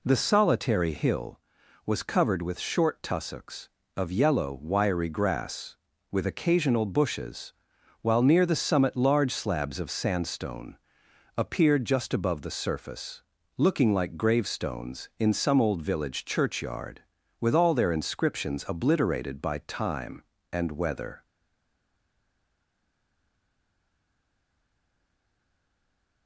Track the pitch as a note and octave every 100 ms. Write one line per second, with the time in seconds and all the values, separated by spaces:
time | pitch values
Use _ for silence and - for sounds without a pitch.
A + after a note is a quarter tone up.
0 | B2 C3 - G#3 G3+ A2+ - G2+ E2+ D2+
1 | C#3 D#2 A1+ - _ _ _ _ - G#2+
2 | - F#3+ C3+ F#2 E2+ F2+ - - D#3+ -
3 | - F2 - C2+ - - - _ _ -
4 | F2 F#2 D3 B2+ C#2 C2+ D2+ G2 G#2 F2
5 | E2+ D#2+ G2+ C#2+ G#1+ - - - _ _
6 | _ G2 F2+ - - F3 D3 A#2 G#2+ F#2
7 | D3 - A#1+ A1+ - _ _ _ _ _
8 | A2+ A2+ C3 E3+ F3 D#3+ - D3 C3+ B2+
9 | C3 D3 C#3 - A2 D#2+ C#2+ C#2+ D#2+ -
10 | A2 F2+ E2+ - D2+ A#1 A1+ - _ _
11 | _ _ _ - A2+ - D#3 C#3+ A#2 C3
12 | - A2+ F2+ D#2+ D#2 - - D2 - A#1+
13 | - - _ _ _ - E3 F3+ A#2 G2
14 | F2+ D#2+ A2 A#2 G#2 - D#2+ A#1+ B1 B1+
15 | - _ A2 G#2 - C#3 A2 F#2 D#2+ E2
16 | D2 - - - C3 - B1+ A#1 - -
17 | _ _ _ _ A#2 D3+ F3 C3+ F#2+ D#2+
18 | - - D#3 - D#2 C#2+ - F2 A#2+ D#3+
19 | G#2+ C#2 C2+ C#2 D#2 D2+ - - G#2 C#2+
20 | A#1 - _ _ _ F2 E2+ D2+ E2 C2
21 | A1+ - _ _ _ _ _ _ _ _
22 | _ _ _ _ _ _ _ _ _ _
23 | _ _ _ _ _ _ _ _ _ _
24 | _ _ _ _ _ _ _ _ _ _
25 | _ _ _ _ _ _ _ _ _ _
26 | _ _